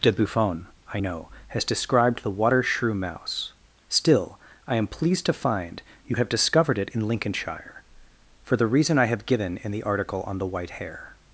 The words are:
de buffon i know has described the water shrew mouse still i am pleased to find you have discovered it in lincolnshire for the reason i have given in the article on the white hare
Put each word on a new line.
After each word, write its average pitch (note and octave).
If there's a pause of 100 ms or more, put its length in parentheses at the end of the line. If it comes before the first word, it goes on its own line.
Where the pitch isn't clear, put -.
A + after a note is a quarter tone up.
de B2
buffon G2 (280)
i G#2
know F2 (180)
has -
described A#2+
the -
water A2
shrew A#2+
mouse - (360)
still G#2 (300)
i A#2
am A2
pleased F3
to -
find F#2+ (240)
you A2+
have A#2+
discovered D3
it G2
in A2
lincolnshire - (580)
for -
the A2+
reason D3
i B2
have A2
given G2+
in G#2+
the G#2
article G2+
on G2
the F#2+
white F2+
hare - (180)